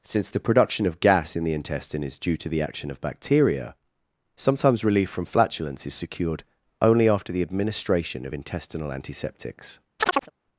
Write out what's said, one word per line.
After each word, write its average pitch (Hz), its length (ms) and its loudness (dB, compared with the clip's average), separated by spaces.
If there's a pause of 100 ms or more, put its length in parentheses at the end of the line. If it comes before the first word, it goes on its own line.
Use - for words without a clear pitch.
Since - 280 -2
the - 80 -2
production 113 480 2
of 82 120 -2
gas 95 360 4
in 82 80 -2
the 82 100 0
intestine 76 500 -4
is 69 140 -8
due 85 200 -2
to - 120 -8
the 78 120 -2
action - 280 -6
of 67 120 -10
bacteria 78 760 0 (600)
sometimes 135 480 2
relief 101 260 2
from 87 160 -6
flatulence 80 600 0
is 71 80 -2
secured 82 500 -2 (380)
only 113 260 6
after 101 240 2
the 90 120 0
administration 90 840 -2
of 69 80 -6
intestinal 76 580 -6
antiseptics. - 920 -8 (800)